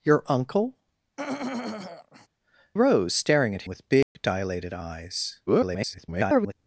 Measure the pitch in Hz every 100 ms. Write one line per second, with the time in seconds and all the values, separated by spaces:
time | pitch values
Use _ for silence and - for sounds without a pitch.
0 | - 147 - 131 127 202 240 - _ _
1 | _ - 294 277 262 247 247 214 185 170
2 | - - _ _ _ _ _ 202 269 151
3 | 87 - - 151 120 95 - 90 _ 135
4 | 139 - - 95 95 90 87 90 82 82
5 | 85 - - - - 196 185 180 - -
6 | - 160 - 285 202 -